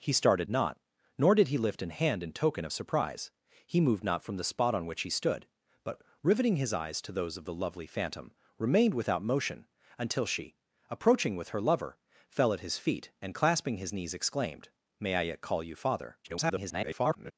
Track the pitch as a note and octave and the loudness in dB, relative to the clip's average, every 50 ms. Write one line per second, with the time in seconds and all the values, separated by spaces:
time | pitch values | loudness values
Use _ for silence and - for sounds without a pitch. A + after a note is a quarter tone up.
0 | - - C3 - - B2 G2+ F2 E2+ F2 A2 C3 A2+ D2+ - _ _ _ _ _ | -2 0 -2 4 6 6 6 6 2 0 2 2 2 0 -2 _ _ _ _ _
1 | _ _ _ - C3+ F3 G#3 G#3+ F#3+ B2+ C#3+ C3 A2 G#2+ - - F#2+ E2+ - - | _ _ _ 4 6 6 8 8 6 4 4 0 0 0 0 -2 -8 -8 -2 0
2 | D#3+ D#3 A2+ F#2+ - - - - - D#3 - - D#2+ D2+ - - A2 - - D3+ | 0 0 0 0 -4 -6 -4 0 0 0 0 0 -6 -6 -6 -8 -4 -2 0 0
3 | F2+ D2+ B1+ - - - _ _ _ _ _ - _ _ - F3 E3 C3+ A2 F#2+ | 0 -2 -6 -10 -12 -14 _ _ _ _ _ -20 _ _ 2 4 4 4 4 2
4 | G#2 G2 F2 E2+ - - G#2 F#2 F2+ - - - A#2+ A#2+ A2+ F#2+ E2 E2 D#2+ - | 2 0 0 0 -2 -6 -6 -4 -4 -4 0 0 0 2 2 0 -2 -4 -6 -6
5 | - F#2 - - - D#3+ G2 - - _ _ _ _ _ _ _ _ - - _ | -6 -6 -6 -2 0 0 -2 -2 -6 _ _ _ _ _ _ _ _ -10 -10 _
6 | _ _ _ _ - D3+ G#3+ G#3+ A#3+ A#3+ F#3+ C#3 C3+ G#2+ G#2 E2 D#2+ D#2+ D#2 - | _ _ _ _ 0 2 2 4 2 2 2 2 0 0 -2 -2 -2 -4 -6 -8
7 | - - F#2 F#2 F2 E2 D#2+ F#2 D#2 F2+ E2+ F2 F#2+ F2 E2+ F2+ E2 - - A2 | -10 -6 -4 -4 -4 -4 -6 -8 -8 -8 -4 -4 -4 -4 -4 -8 -14 -8 -6 -4
8 | F#2 D#2+ - - C2 B1 _ _ _ _ _ _ A2 A#2 D3+ G#3+ A#3+ A3+ D#3 A#2+ | -4 -4 -6 -10 -14 -14 _ _ _ _ _ _ 0 4 4 6 6 4 2 0
9 | G#2+ - F#2 E2+ G2 A2 C3 C#3+ - - C#2+ A#1 - _ _ _ _ _ - - | 0 2 0 0 2 0 0 0 0 -4 -8 -10 -14 _ _ _ _ _ -8 -6
10 | A#2+ A2 - C#3 A#2 - - - D#2+ - _ _ _ _ _ _ _ _ A#2 - | -6 -2 -2 -2 -2 -2 -2 -6 -6 -10 _ _ _ _ _ _ _ _ -14 2
11 | - A3 B3+ - - C#3 G2 F2 E2 - - G#2+ G2+ C#3 E3+ C#3 E2 C#2 - _ | 4 4 4 4 2 -2 -2 -4 -6 -4 -4 0 2 2 2 0 -2 -10 -10 _
12 | _ _ _ _ _ _ _ - C3 A2+ G2+ F2+ F#2 E2+ - - - E3 A#2 - | _ _ _ _ _ _ _ 2 4 4 2 0 -4 -6 -6 -2 0 -2 -2 -2
13 | - - _ _ - - - - D#3 D#3+ E3+ D#3+ - C#3 A2+ F#2 F#2+ E2+ G2+ G2 | -6 -16 _ _ -10 -10 -2 2 2 2 2 2 -2 -4 -4 -4 -6 -6 -6 -6
14 | F2 D#2+ F2 F2+ - - - C#3 B2 E2+ C#2+ - - - _ _ _ _ _ _ | -6 -6 -6 -6 -6 -4 -2 -2 -4 -4 -6 -12 -18 -20 _ _ _ _ _ _
15 | G#2+ G2 F#2 F2+ E2+ E2+ D2+ - - - G2+ E2 E2 E2 D#2 - - C3+ B2 - | -2 0 0 0 0 -2 -4 -8 -4 -2 -2 -2 -2 -6 -10 -4 -2 -2 -2 -2
16 | - A#1 - _ _ - E2 F2 D#3 E3 - F#2+ G2+ F2+ - F#2+ G#2 - - - | -4 -12 -14 _ _ -10 -6 -2 -2 -2 -2 -2 -4 -6 -6 -6 -6 -6 -2 0
17 | B2+ A#2+ - - G#2 - _ | 0 0 0 -2 -8 -16 _